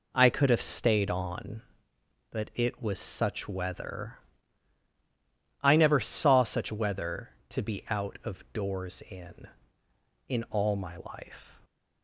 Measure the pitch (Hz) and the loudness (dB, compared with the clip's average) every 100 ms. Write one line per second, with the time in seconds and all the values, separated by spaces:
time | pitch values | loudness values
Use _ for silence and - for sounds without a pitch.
0 | _ 127 127 - 135 117 - - 120 107 | _ 4 4 6 2 4 4 2 4 2
1 | 95 90 90 90 - 110 - _ _ _ | 2 -2 -4 -6 -8 -12 -14 _ _ _
2 | _ _ _ 110 104 - 120 - 113 98 | _ _ _ -8 -6 -2 -2 -2 -4 -2
3 | - - 107 - - 92 92 90 85 85 | 0 0 -2 -2 -6 -4 -4 -6 -8 -8
4 | 110 - _ _ _ _ _ _ _ _ | -10 -12 _ _ _ _ _ _ _ _
5 | _ _ _ _ _ _ 139 156 156 147 | _ _ _ _ _ _ 4 6 6 4
6 | - - 147 131 120 123 - 104 104 92 | 0 0 4 6 4 0 -2 -2 -2 -2
7 | 85 85 120 _ _ - 107 104 - 104 | -4 -6 -10 _ _ -6 -4 -6 -4 -4
8 | 101 - 117 98 - - 98 95 92 - | -4 -6 -10 -10 -8 -4 -4 -4 -6 -8
9 | - 92 87 - - _ _ _ _ _ | -8 -12 -14 -16 -20 _ _ _ _ _
10 | _ _ _ 123 113 107 104 101 87 87 | _ _ _ -6 -2 -2 0 0 -4 -10
11 | - - - - - - _ _ _ _ | -12 -12 -14 -18 -20 -20 _ _ _ _